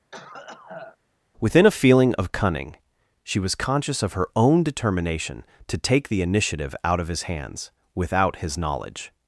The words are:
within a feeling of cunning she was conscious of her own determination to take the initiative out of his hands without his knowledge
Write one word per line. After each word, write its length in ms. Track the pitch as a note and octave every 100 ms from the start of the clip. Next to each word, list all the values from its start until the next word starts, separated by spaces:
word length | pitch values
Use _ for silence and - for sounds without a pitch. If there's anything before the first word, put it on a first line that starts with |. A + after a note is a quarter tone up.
| _ - - - - - - - - _ _ _ _ -
within 280 | A2 D#3+ F#3
a 60 |
feeling 420 | - C3 B2+ B2+
of 180 | - F#2
cunning 460 | - G2+ D2 C2+ - _ _ _ _
she 180 | - G#2+
was 160 | F#2 -
conscious 460 | - C#3 D3 C3+
of 120 | G2+
her 140 | F#2+ - -
own 260 | B2 E3+
determination 800 | D#3 - A2+ F2+ E2+ D#2+ - A#1+ - _ -
to 100 | F2+
take 320 | - C#3+ -
the 140 | G2+
initiative 540 | F2+ G#2 - D#2 C#2+ -
out 160 | E2+ F2
of 80 | E2
his 160 | F2
hands 480 | - E2 A#1+ - - _ _
without 420 | - F2 F#2 F#2+ -
his 180 | F2
knowledge 580 | D#2 D#2 C2+ G1+ - - _